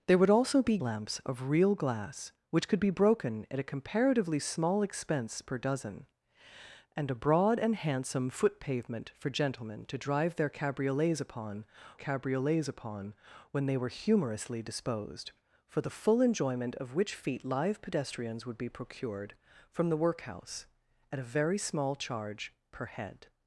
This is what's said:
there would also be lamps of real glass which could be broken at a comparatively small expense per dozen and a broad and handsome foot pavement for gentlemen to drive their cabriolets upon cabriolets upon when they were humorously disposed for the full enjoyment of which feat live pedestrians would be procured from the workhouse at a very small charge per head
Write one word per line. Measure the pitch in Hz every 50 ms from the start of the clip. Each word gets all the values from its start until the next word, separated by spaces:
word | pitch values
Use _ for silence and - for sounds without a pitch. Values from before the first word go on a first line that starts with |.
| _
there | - 180
would | 180 190 190
also | 208 233 254 - - 277 240
be | - 220 190
lamps | 131 120 110 107 107 - - -
of | - - 135 120 127 135
real | 147 160 185 202 202
glass | - 156 131 117 110 101 147 139 - - - _ _ _ _
which | - 165 -
could | - 220 180
be | 208 202
broken | 175 180 196 214 226 226 - 127 110 107 - _
at | 131 135
a | 135 -
comparatively | - 139 - - - 214 247 277 262 240 190 165 156 143
small | - - - - 160 170 190 208
expense | 208 196 - - - - 160 135 113 110 - -
per | - - 135 120
dozen | - 135 139 131 - 107 95 - - _ _ _ _ _ _ _ - - - - - - - - _ _ _
and | 156 147 135
a | 131
broad | 113 135 143 156 170 190 214 240 247
and | 311 - 220
handsome | 185 - 160 135 131 131 - - 135 127 127
foot | - - - 202 - _
pavement | - - 131 123 113 - 117 110 - - _
for | _ - 147
gentlemen | 120 - 151 139 120 - 120 110 104 117 113
to | - -
drive | 123 - 143 143 143 160 175 165
their | - 156 135
cabriolets | - - 151 143 135 - 135 135 135 139 160 170 165 143
upon | 131 - - 123 110 107 101 104 110 _ _ - - - -
cabriolets | - - - 139 131 - 135 131 131 131 147 165 165 147
upon | 135 - - - 113 107 101 98 104 110 _ _ - - - - _
when | - 143 139
they | 135 135
were | 127 123 120 - -
humorously | - 208 220 208 156 117 110 110 - - 120 113 110
disposed | 117 - - _ 131 117 107 104 - 76 - - - - _ _ _ _ _ _
for | _ - 160
the | 143 127 -
full | - - 214 220 240
enjoyment | 254 247 220 - 147 131 127 123 120 123 123
of | - 139 123 127
which | 165 208 - -
feat | - - 156 131 113 -
live | 131 131 131 156 196 208 -
pedestrians | - 196 175 151 139 - - - 120 113 113 113 -
would | 127 113
be | - 123 117
procured | - - 127 - - - - 117 101 98 101 101 - _ _ _ - - - _
from | _ - 170 170
the | 160
workhouse | 151 160 170 165 - - 123 90 - - - - - - _ _ _ _ _ _ _ _ _
at | - 135
a | 131 117
very | 117 151 147 165 190
small | 208 - - - 151 139 135 143
charge | - - - 131 110 107 104 104 - - - _ _ _ _
per | - - 127
head | 113 - - 110 - - - - _ _ _ _